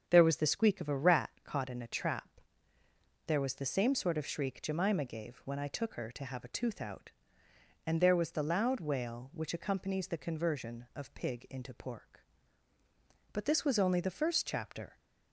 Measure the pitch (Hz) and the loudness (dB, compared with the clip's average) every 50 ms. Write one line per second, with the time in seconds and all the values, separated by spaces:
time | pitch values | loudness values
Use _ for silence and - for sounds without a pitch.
0 | _ _ - 175 165 165 156 - 156 147 - - 220 214 190 - 156 147 143 135 | _ _ 8 8 8 8 6 4 2 0 2 6 4 4 4 4 -2 -2 -2 4
1 | 143 180 170 135 110 - _ - _ - - 143 131 - 123 123 120 - - - | 6 6 6 6 2 -2 _ -18 _ -4 -4 -4 -2 -2 -6 -6 -6 -6 -6 -2
2 | - 165 131 - - - _ - - _ _ _ _ _ _ _ _ _ _ _ | -2 -2 -2 -2 -6 -12 _ -20 -20 _ _ _ _ _ _ _ _ _ _ _
3 | _ _ _ _ _ - 156 143 139 135 - - 139 - - 190 202 254 277 - | _ _ _ _ _ 0 0 0 0 -2 -2 -4 -4 -2 0 2 2 2 2 2
4 | - 185 160 151 147 - - - 139 135 - - - - 151 160 185 208 208 170 | 0 0 0 0 -2 -4 -4 -2 -2 -2 -4 -6 -6 -4 -2 0 2 2 2 0
5 | 139 - - 113 107 123 123 - - 135 139 143 143 143 - - - 220 - - | 0 -2 -6 -8 -10 -10 -14 -12 -8 -6 -4 -4 -4 -4 -2 -4 -4 -4 -4 -6
6 | 113 117 - - 139 113 131 123 - 123 - - - 233 - - 120 104 98 - | -8 -8 -6 -8 -8 -6 -6 -8 -8 -8 -6 -2 -2 -2 -2 -4 -6 -6 -6 -10
7 | - - _ _ _ _ _ _ _ _ - - - _ _ _ _ 165 160 160 | -12 -20 _ _ _ _ _ _ _ _ -20 -20 -20 _ _ _ _ -2 2 4
8 | 175 180 180 175 170 - - 160 147 151 165 196 226 247 262 247 170 147 143 127 | 6 6 6 4 2 0 -2 -4 -2 0 0 2 2 0 0 -2 -2 -2 -2 0
9 | 123 117 117 120 127 135 - 147 156 - - 170 - - 196 190 - 196 190 190 | -2 -4 -6 -8 -10 -10 -6 -6 -4 -4 -4 -4 -2 -2 -2 -2 0 -2 -2 -2
10 | 180 - 170 151 - 175 160 151 165 170 151 131 - 113 120 117 120 _ _ 131 | -2 -2 -6 -4 -4 -4 -4 0 0 0 0 -2 -4 -8 -8 -10 -12 _ _ -12
11 | 139 - _ - - 151 123 117 110 - 135 131 120 - 120 _ - 127 120 107 | -12 -10 _ -4 -4 -4 -4 -6 -10 -10 -8 -8 -8 -8 -12 _ -8 -8 -8 -10
12 | - _ - - _ _ _ _ _ _ _ _ _ _ _ _ _ _ _ _ | -14 _ -20 -20 _ _ _ _ _ _ _ _ _ _ _ _ _ _ _ _
13 | _ _ _ _ _ _ _ 208 202 - 320 - - 294 233 208 190 185 185 180 | _ _ _ _ _ _ _ -2 0 0 0 2 2 0 2 4 4 4 4 2
14 | 165 185 - - 302 339 330 - - - - 123 107 - - - 104 - - _ | 0 -2 -2 0 0 0 0 -2 -4 -2 -4 -6 -6 -8 -10 -10 -10 -12 -14 _
15 | _ _ _ _ _ _ | _ _ _ _ _ _